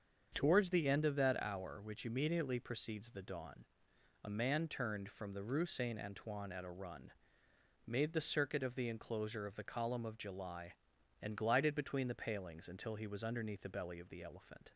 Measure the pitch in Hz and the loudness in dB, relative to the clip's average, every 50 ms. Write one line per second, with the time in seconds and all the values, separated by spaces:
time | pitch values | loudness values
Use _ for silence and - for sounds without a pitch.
0 | _ _ _ _ _ _ - - - 147 175 202 196 175 180 175 151 139 139 151 | _ _ _ _ _ _ -2 4 6 8 8 8 8 6 4 4 6 6 4 6
1 | 151 151 143 139 135 131 127 - - 104 101 95 92 76 71 90 101 107 107 - | 4 4 4 6 4 4 4 2 0 0 -2 -2 -4 -4 -6 -6 -6 -6 -6 -4
2 | - 117 117 127 147 160 170 170 151 131 127 120 - - 120 - - - 107 104 | -2 0 2 2 2 2 2 2 2 2 0 -2 0 -4 -4 -4 -2 -2 -4 -4
3 | 107 - - 98 95 98 92 85 82 76 - - - _ _ _ _ _ _ _ | -6 -6 -8 -8 -6 -4 -4 -4 -4 -6 -10 -14 -18 _ _ _ _ _ _ _
4 | - _ _ _ - 104 104 107 117 131 143 156 165 156 - - 127 110 107 98 | -20 _ _ _ -4 -2 0 2 4 4 4 2 0 -2 -2 -2 -2 0 0 -2
5 | 98 98 - - 110 101 98 101 98 110 131 151 175 170 - - 123 120 113 107 | -4 -8 -6 -6 -6 -4 -4 -4 -2 0 0 0 0 0 0 -2 0 0 -2 -4
6 | 110 104 101 - - 110 104 104 101 98 90 92 92 90 87 92 95 87 80 71 | -4 -6 -6 -6 -6 -6 -4 -4 -4 -4 -4 -4 -4 -6 -6 -6 -6 -6 -8 -8
7 | 69 - - - - - _ _ _ _ - _ _ _ _ _ - - 117 127 | -12 -14 -18 -20 -20 -20 _ _ _ _ -20 _ _ _ _ _ -6 0 2 2
8 | 147 160 165 165 - - - 151 143 135 - 143 135 127 123 131 123 117 113 110 | 2 4 2 0 0 2 2 2 2 2 2 0 0 0 0 0 0 0 -2 -4
9 | - - 117 107 107 107 110 110 101 101 104 - 101 - - 120 117 120 123 120 | -4 -2 0 0 0 0 0 -2 -4 -4 -4 -6 -8 -4 -2 0 0 2 0 0
10 | 113 113 107 110 - 104 92 95 92 90 85 87 87 87 - _ _ _ _ _ | 0 -2 -4 -4 -6 -4 -4 -4 -4 -4 -4 -4 -6 -8 -12 _ _ _ _ _
11 | _ _ _ _ - 110 107 101 110 113 117 131 143 151 147 151 143 - - 135 | _ _ _ _ -4 -4 0 2 4 6 6 6 6 4 2 2 -2 0 0 0
12 | 131 123 117 - - 117 107 101 92 87 80 82 - - 90 101 - 117 110 104 | 0 0 -2 -2 -2 -2 0 0 -2 -4 -8 -8 -8 -8 -6 -4 -2 -2 -2 -2
13 | 110 101 101 98 110 113 120 120 110 110 104 98 - 98 92 104 90 87 87 87 | -2 -4 -2 -2 -2 -2 0 0 -2 -2 -4 -4 -6 -4 -2 -2 -2 -2 -4 -6
14 | 87 - - 87 85 85 73 90 - - - - - - - | -8 -8 -8 -8 -8 -8 -10 -10 -14 -14 -16 -16 -16 -20 -20